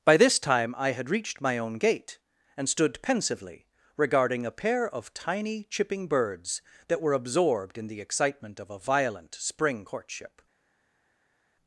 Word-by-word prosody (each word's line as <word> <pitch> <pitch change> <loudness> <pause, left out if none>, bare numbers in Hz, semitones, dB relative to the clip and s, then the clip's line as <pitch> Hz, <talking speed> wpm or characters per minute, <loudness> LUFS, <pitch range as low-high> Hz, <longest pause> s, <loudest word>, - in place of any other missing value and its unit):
By 155 0 +10
this 245 +3 +8
time 125 - +2
I 135 0 +1
had 130 +4 -7
reached 215 -6 -2
my 130 -3 +1
own 115 -1 -5
gate, - - +1 0.4
and 140 -1 -4
stood 155 +2 +2
pensively 190 - -2 0.3
regarding 125 -5 +2
a 115 - -9
pair 230 +2 +1
of - - -10
tiny 210 +4 -4
chipping 200 -3 -3
birds 90 - -1 0.2
that 170 - 0
were 150 -2 +2
absorbed 125 - +1
in 110 - -8
the 110 -1 -10
excitement 140 -2 -2
of - - -13
a 100 - -11
violent 120 - -1
Spring - - -1
courtship. - - -11
135 Hz, 155 wpm, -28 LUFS, 115-180 Hz, 0.4 s, By